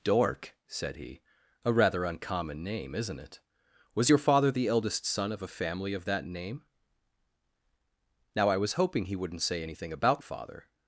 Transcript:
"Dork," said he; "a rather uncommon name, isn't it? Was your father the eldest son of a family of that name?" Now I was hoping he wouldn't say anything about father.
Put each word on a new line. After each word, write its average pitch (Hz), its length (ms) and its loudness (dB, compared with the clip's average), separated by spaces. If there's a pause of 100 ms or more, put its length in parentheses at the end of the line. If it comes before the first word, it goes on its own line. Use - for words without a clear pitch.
"Dork," - 520 2 (100)
said - 300 -8
he; 65 260 -14 (420)
"a 120 80 2
rather 95 340 4
uncommon 82 580 -4
name, 87 320 -6
isn't 98 240 -4
it? 73 200 -16 (540)
Was 123 160 2
your 147 120 8
father 139 300 6
the 123 200 0
eldest 110 360 0
son 104 280 -2
of 98 80 -8
a 92 60 -6
family 92 460 -4
of 90 120 -6
that 98 180 -2
name?" 90 400 -8 (1700)
Now 104 140 4
I 98 80 4
was 104 240 0
hoping 175 280 0
he 98 100 -4
wouldn't 85 240 -6
say 87 200 -2
anything 80 300 -8
about 80 320 2
father. - 500 -12 (180)